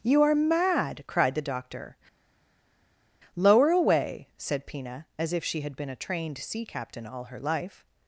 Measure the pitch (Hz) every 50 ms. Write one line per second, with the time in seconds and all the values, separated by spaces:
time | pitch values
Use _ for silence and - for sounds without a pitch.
0 | - 226 277 294 294 294 302 294 302 311 330 330 359 381 359 254 160 139 135 -
1 | - - - 180 151 131 135 151 139 143 131 127 - _ - 127 - - - _
2 | _ _ _ _ _ _ _ _ _ _ _ _ _ _ _ _ _ _ _ _
3 | _ _ _ _ - _ _ 175 185 202 208 233 277 311 349 370 320 220 170 147
4 | 131 82 - - - _ _ _ - - 151 139 - - - 143 131 123 123 139
5 | 160 _ _ - 165 156 175 170 - - - 156 143 147 139 - 147 139 131 _
6 | - - 185 170 165 160 143 - - - - 220 233 - - 135 117 _ - 123
7 | 113 107 127 127 123 107 123 117 131 147 160 147 165 196 - - _ _ _ _
8 | _